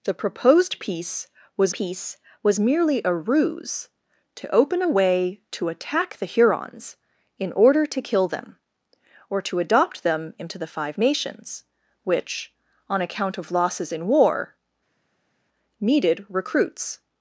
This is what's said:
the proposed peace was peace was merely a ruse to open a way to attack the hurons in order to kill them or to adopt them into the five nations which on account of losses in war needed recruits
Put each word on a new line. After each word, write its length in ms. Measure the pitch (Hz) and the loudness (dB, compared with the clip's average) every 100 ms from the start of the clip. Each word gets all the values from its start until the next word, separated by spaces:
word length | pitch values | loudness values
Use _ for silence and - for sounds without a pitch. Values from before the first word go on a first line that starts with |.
the 100 | - | -4
proposed 640 | 180 202 - 247 330 359 - | -2 -4 2 6 6 4 -6
peace 480 | - 165 170 - - _ _ - | -6 -6 -6 -10 -12 _ _ 0
was 180 | 196 | 0
peace 440 | - 185 180 - - _ _ | 0 -6 -6 -12 -16 _ _
was 160 | 208 202 | 0 2
merely 420 | 220 311 330 269 | 2 2 2 2
a 100 | 180 | 0
ruse 760 | 175 165 302 226 - - - - _ _ _ _ - | -2 2 2 2 -2 -10 -12 -12 _ _ _ _ -14
to 180 | - | 2
open 300 | 214 277 349 | 2 4 0
a 60 | 359 | 0
way 500 | 196 190 185 180 196 _ | 2 2 2 -2 -6 _
to 160 | - 170 | -8 -6
attack 500 | 165 - 320 370 - | -6 -4 -4 -4 -8
the 100 | 180 | -4
hurons 680 | - 233 170 - - - - _ _ _ _ | 4 4 4 -6 -14 -18 -20 _ _ _ _
in 120 | 190 | -6
order 320 | - 233 294 294 | 4 6 6 0
to 140 | 269 | -4
kill 260 | 220 202 185 | -2 0 0
them 300 | 165 - - _ _ _ _ _ - _ | -4 -10 -20 _ _ _ _ _ -20 _
or 140 | 196 | -6
to 160 | - 180 | -4 -4
adopt 460 | 165 233 349 - | 2 2 2 -2
them 300 | 170 160 160 - | -2 -2 -6 -12
into 200 | 170 180 | -12 -10
the 100 | 160 | -10
five 300 | - 151 151 | -6 -6 0
nations 680 | 240 294 - - - - _ _ _ _ | 0 0 -6 -10 -16 -16 _ _ _ _
which 500 | - 175 - - - _ _ _ _ | -2 -2 -2 -12 -12 _ _ _ _
on 140 | 196 | -4
account 340 | 180 - 196 190 | -4 -4 -4 -4
of 140 | 160 | -4
losses 420 | 175 175 - 165 | 0 0 -2 -6
in 140 | 160 175 | -6 2
war 480 | 294 202 - - _ _ _ _ _ _ _ _ _ _ _ _ _ | 4 6 4 -8 _ _ _ _ _ _ _ _ _ _ _ _ _
needed 440 | 208 294 180 170 202 | 0 2 2 0 -2
recruits 680 | 185 185 302 185 - - - _ _ | -6 0 0 0 -2 -10 -12 _ _